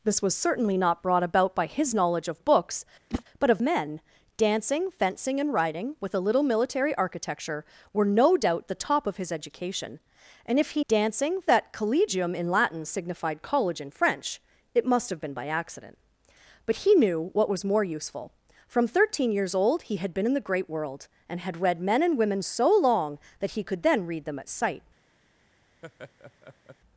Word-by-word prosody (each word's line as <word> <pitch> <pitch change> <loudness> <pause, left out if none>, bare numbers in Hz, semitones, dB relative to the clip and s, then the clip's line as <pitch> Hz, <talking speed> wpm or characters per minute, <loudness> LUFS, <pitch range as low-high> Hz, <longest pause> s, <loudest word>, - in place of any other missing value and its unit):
This 215 -2 +4
was 195 -4 +4
certainly 230 - +2
not 170 -2 +1
brought 180 -1 +3
about 185 +1 +2
by 180 -3 -1
his 285 - +2
knowledge 175 -4 +1
of 165 -1 -8
books, 295 0 +2 0.5
but 280 - +2
of 235 0 +4
men: 155 - -1 0.4
dancing, 220 - +1
fencing, 220 +8 0
and 290 -1 -1
riding, 165 - -2
with 195 0 -7
a 190 - +1
little 220 +9 +2
military 265 +3 +1
architecture, 160 -4 -4 0.3
were 210 +1 +2
no 245 - +5
doubt 170 - 0
the 190 - -5
top 290 +1 0
of 200 -2 -4
his 180 -2 -1
education; 165 +4 -7 0.4
and 245 +5 +1
if 305 - +1
he 300 -1 -1
dancing 225 - +1
that - - +4
'collegium' 210 - 0
in 175 0 -4
Latin 165 -3 +1
signified 170 -3 -4
college 180 - -1
in 140 -1 -11
French, 345 - -1 0.3
it 475 - +2
must 245 -3 +2
have 185 -4 -6
been 150 -2 -8
by 125 +2 -8
accident. 160 +2 -6 0.7
But - - -3
he 415 - +8
knew 180 - +3
what 215 +1 +2
was 195 -2 -2
more 210 +2 +2
useful: 160 -5 -6 0.4
from 240 -1 +2
thirteen 305 - +2
years 195 -2 0
old 210 - +2
he 210 - -5
had 190 -1 -6
been 190 +4 -2
in 245 - +2
the 280 - -2
great 185 -2 -2
world, 150 -3 -7 0.2
and 175 +1 -8
had 180 -1 -8
read 175 -2 +1
men 205 - +2
and 340 -3 +2
women 205 -3 +1
so 245 - +4
long, 225 - +3 0.2
that 195 - -3
he 210 -3 -6
could 185 -1 -6
then 275 - +3
read 165 -3 -7
them 145 -2 -8
at - - -15
sight. - - 0
195 Hz, 185 wpm, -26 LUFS, 170-250 Hz, 0.7 s, he